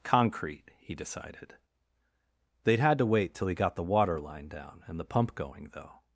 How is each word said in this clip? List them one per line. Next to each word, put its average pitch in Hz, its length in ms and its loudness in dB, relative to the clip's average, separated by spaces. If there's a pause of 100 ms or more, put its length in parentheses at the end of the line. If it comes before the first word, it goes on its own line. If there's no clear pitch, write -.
Concrete, 110 720 0
he - 180 -12
decided; - 640 -14 (1040)
they'd 113 160 4
had 151 180 4
to 131 80 4
wait 107 300 2
till - 120 -2
he 92 60 0
got 90 220 0
the 87 80 -6
water 90 360 2
line 73 280 -12
down 73 400 -14
and 82 120 -8
the 82 60 -6
pump 117 300 0
going, - 400 -10
though. - 240 -16 (160)